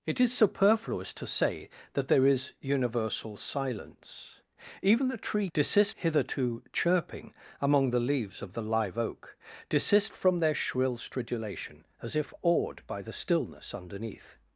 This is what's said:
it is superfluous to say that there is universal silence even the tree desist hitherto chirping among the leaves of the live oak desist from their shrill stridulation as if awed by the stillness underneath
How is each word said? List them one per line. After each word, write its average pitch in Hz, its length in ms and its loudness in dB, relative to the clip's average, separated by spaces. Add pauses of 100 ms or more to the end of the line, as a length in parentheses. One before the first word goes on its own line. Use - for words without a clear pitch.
it - 160 -4
is 247 160 4
superfluous 196 760 2
to - 140 -8
say 90 420 -2 (240)
that 131 140 0
there 135 180 4
is 135 340 2
universal 117 800 -2
silence - 1000 -8 (420)
even 233 280 4
the 254 80 -2
tree 208 360 0
desist 202 440 4
hitherto 131 680 0 (100)
chirping - 640 0 (260)
among 139 300 4
the 120 100 2
leaves 120 400 -2
of 98 140 -8
the 117 80 -4
live 107 340 0
oak 110 400 -4 (320)
desist 196 440 2
from 180 260 0
their 160 160 0
shrill 127 420 -2
stridulation 110 880 -6 (160)
as 120 160 -6
if 151 240 -2
awed 127 460 0
by 101 160 -6
the 104 100 -8
stillness 107 640 -2
underneath 98 600 -8 (200)